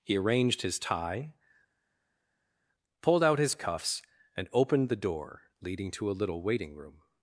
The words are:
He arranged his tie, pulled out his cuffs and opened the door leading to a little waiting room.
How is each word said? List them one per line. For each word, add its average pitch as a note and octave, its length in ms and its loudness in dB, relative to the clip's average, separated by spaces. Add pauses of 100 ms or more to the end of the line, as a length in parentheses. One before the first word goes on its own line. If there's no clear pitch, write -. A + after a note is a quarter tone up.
He G2 140 2
arranged A#2 440 2
his F2+ 180 -2
tie, F#2+ 540 -4 (1700)
pulled E3 220 6
out D3+ 140 6
his D3 160 2
cuffs - 480 -4 (340)
and F#2+ 160 -6
opened C3 380 2
the A#2+ 60 0
door F2 460 -6 (200)
leading F#2+ 300 -6
to G#2 180 -4
a G2 100 -4
little F2 220 -4
waiting F#2+ 340 -4
room. D2 280 -18 (180)